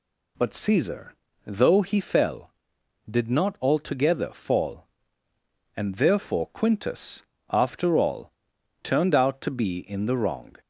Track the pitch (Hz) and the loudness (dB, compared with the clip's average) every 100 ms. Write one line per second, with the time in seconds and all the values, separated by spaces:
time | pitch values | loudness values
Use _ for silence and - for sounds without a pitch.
0 | _ _ _ _ 120 - - 214 98 64 | _ _ _ _ -4 0 2 2 0 -8
1 | - _ _ _ - 101 131 196 190 208 | -12 _ _ _ -12 2 4 4 2 -2
2 | - 160 95 60 - _ _ _ _ _ | 0 0 0 -4 -14 _ _ _ _ _
3 | - 113 117 131 196 - 131 151 - 135 | -4 -2 0 0 -2 -2 0 0 -2 0
4 | 151 165 85 - - 117 76 57 _ _ | 0 0 -4 -8 0 0 0 -8 _ _
5 | _ _ _ _ _ _ _ - 101 95 | _ _ _ _ _ _ _ -6 -6 2
6 | 147 202 - 90 82 - 226 208 - - | 2 2 -2 -4 -4 -2 0 0 -2 -6
7 | - - _ _ _ 104 131 - 175 156 | -8 -8 _ _ _ 0 0 0 0 2
8 | 85 57 - _ _ _ _ _ - 139 | 0 -2 -14 _ _ _ _ _ -2 0
9 | 180 147 131 131 - 127 101 90 - 101 | 4 4 2 0 -6 -2 -2 -2 -6 -4
10 | 107 127 104 67 57 - | -2 0 0 -2 -12 -20